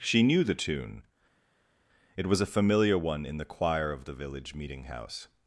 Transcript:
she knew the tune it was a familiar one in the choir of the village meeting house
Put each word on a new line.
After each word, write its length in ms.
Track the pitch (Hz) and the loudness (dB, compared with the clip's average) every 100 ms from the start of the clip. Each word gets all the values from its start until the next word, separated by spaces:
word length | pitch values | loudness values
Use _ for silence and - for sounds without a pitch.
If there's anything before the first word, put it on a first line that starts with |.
she 200 | - 117 | 2 4
knew 200 | 120 170 | 6 6
the 120 | 123 | 2
tune 480 | 87 - 73 57 52 _ _ _ _ _ _ _ _ _ _ _ | 0 -2 -4 -6 -14 _ _ _ _ _ _ _ _ _ _ _
it 100 | - | -6
was 140 | 92 98 | 2 2
a 60 | |
familiar 520 | 101 107 101 107 107 92 | 2 2 4 4 4 4
one 280 | 80 76 | 2 -4
in 100 | 69 | -6
the 80 | 76 | -8
choir 480 | 73 - 85 80 78 | -8 -2 0 0 -2
of 140 | 71 | -4
the 80 | 67 | -10
village 420 | 67 71 69 67 | -10 -10 -10 -10
meeting 300 | 76 73 67 | -10 -10 -12
house 420 | 64 62 55 - - _ | -12 -12 -12 -14 -16 _